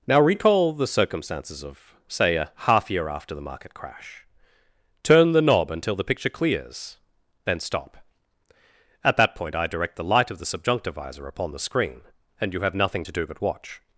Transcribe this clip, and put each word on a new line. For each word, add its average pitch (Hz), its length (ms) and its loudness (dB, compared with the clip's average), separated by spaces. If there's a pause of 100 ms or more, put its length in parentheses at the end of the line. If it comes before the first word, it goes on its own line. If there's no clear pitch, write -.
"Now 135 120 6
recall 180 540 4
the 143 140 -2
circumstances 80 760 -4
of, - 320 -18 (120)
say, 90 280 2
a 78 200 -4
half - 340 2
year 87 180 -4
after 76 280 -10
the 71 60 -12
market 69 320 -14
crash. - 520 -18 (800)
Turn 165 280 8
the 160 100 4
knob 101 300 4
until 87 240 -4
the 95 80 -4
picture - 260 -4
clears, 76 680 -6 (480)
then 90 140 -2
stop. - 380 -8 (1040)
At 131 140 2
that 110 180 2
point 80 200 -8
I 82 120 -2
direct 85 280 -6
the - 80 -10
light 110 260 2
of 98 80 -12
the 85 80 -14
subjunctivisor 76 840 -6
upon 80 240 -6
the 69 80 -14
screen, 82 420 -4 (380)
and 98 140 -4
you 90 80 -4
have 95 140 -2
nothing 95 280 -2
to - 80 -12
do 87 140 -4
but 78 160 -12
watch." - 400 -6 (160)